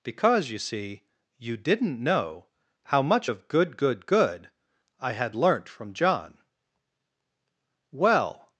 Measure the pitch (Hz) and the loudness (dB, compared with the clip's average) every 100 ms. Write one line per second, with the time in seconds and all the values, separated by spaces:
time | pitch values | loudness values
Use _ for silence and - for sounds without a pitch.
0 | - - 220 240 139 107 - 110 101 101 | -12 2 4 4 0 -8 -6 -8 -8 -12
1 | _ _ _ _ 117 113 143 226 226 120 | _ _ _ _ -8 -6 0 0 0 -2
2 | 127 180 85 82 _ _ _ _ - 143 | 0 0 -2 -10 _ _ _ _ 0 0
3 | 135 233 180 104 _ 156 175 120 139 110 | 4 2 0 -8 _ 0 0 0 0 0
4 | - 208 135 87 87 _ _ _ _ _ | 0 2 2 -2 -16 _ _ _ _ _
5 | 127 110 120 107 170 123 - - 107 98 | -8 -4 -4 2 2 0 -4 -16 -14 0
6 | 175 139 78 _ _ _ _ _ _ _ | 0 0 -6 _ _ _ _ _ _ _
7 | _ _ _ _ _ _ _ _ _ 135 | _ _ _ _ _ _ _ _ _ 0
8 | 202 196 92 - _ | 2 4 0 -8 _